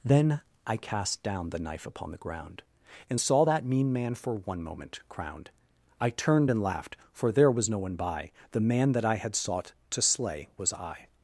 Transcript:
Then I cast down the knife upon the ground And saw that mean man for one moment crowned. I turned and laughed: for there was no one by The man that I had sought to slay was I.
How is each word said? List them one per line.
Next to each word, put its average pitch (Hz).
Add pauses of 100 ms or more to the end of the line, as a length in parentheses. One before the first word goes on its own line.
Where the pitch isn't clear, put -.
Then 147 (240)
I 110
cast -
down 92
the 85
knife 78
upon -
the 82
ground 82 (460)
And 123
saw 143
that 156
mean 131
man 120
for 117
one 95
moment 80
crowned. 76 (480)
I 120
turned 147
and 113
laughed: 92 (160)
for 117
there 135
was 113
no 107
one 92
by 85 (200)
The 120
man 120
that 117
I 110
had 107
sought - (180)
to -
slay 82
was 95
I. 82 (160)